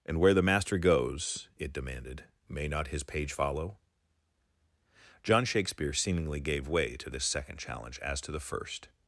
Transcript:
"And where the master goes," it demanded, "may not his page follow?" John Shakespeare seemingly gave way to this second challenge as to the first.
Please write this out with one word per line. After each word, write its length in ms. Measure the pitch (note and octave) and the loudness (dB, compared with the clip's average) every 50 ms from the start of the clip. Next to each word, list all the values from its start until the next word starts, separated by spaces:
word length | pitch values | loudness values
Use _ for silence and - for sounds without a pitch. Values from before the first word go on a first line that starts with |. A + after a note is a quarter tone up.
| _ | _
"And 140 | - D#2+ D#2+ | -2 2 6
where 140 | F2 F#2+ G2 | 8 8 8
the 80 | F#2+ | 8
master 360 | F2+ F#2+ F#2+ G2+ G2+ - G2+ | 6 6 4 4 4 2 0
goes," 720 | F2+ E2 F2+ E2 B1+ B1 B1+ C#2 D2+ - - - - - _ _ | 4 6 6 6 6 4 0 -4 -4 -6 -6 -6 -8 -10 _ _
it 160 | _ D2+ C#2 C2+ | _ -8 -6 -6
demanded, 520 | C#2+ C2 C2 C2 B1 A#1+ B1+ B1+ - - _ _ _ _ | -6 -8 -6 -8 -10 -10 -12 -12 -12 -14 _ _ _ _
"may 200 | - C#2+ C#2+ D2 | -10 -6 -6 -4
not 200 | D2 C#2+ D2+ D2+ | -2 -2 -4 -4
his 160 | - - D2+ C#2+ | -4 -6 -6 -6
page 300 | - - E2+ - C#2+ | -6 -4 -4 -4 -4
follow?" 480 | - - C#2 C#2+ C#2+ D2+ E2 - - _ _ _ _ _ _ _ _ _ _ _ _ _ _ _ _ _ _ _ _ _ _ _ _ - - - - _ | -2 -2 -2 0 0 -2 -4 -6 -8 _ _ _ _ _ _ _ _ _ _ _ _ _ _ _ _ _ _ _ _ _ _ _ _ -20 -20 -20 -20 _
John 220 | - - A2 A2+ B2+ | 2 4 4 4 4
Shakespeare 480 | - - A2 F#2+ - - - D2+ C#2+ | 2 0 0 0 0 -4 -4 -4 -2
seemingly 480 | D2 - - G2+ F2+ E2+ D#2+ D2+ D2 D2 | -2 -2 0 0 0 0 0 -2 -4 -4
gave 280 | C#2 D2+ D2 D2 C2+ D2 | -2 -2 -2 -2 -2 0
way 280 | E2 E2+ C#2+ A1 B1 | 0 0 0 0 -4
to 140 | - - - | -10 -10 -10
this 140 | - C2 - | -8 -4 -4
second 340 | - - C#2+ C#2 - - - | -2 -4 -4 -6 -8 -12 -12
challenge 400 | - - B1 A#1 A1+ A#1 B1 - | -10 -10 -10 -10 -10 -12 -12 -8
as 220 | - C#2+ C#2 C#2 | -6 -6 -6 -6
to 80 | - - | -6 -6
the 80 | D2 D2+ | -8 -8
first. 500 | - - - - - - - - - - _ _ _ | -6 -6 -8 -8 -6 -8 -12 -14 -14 -18 _ _ _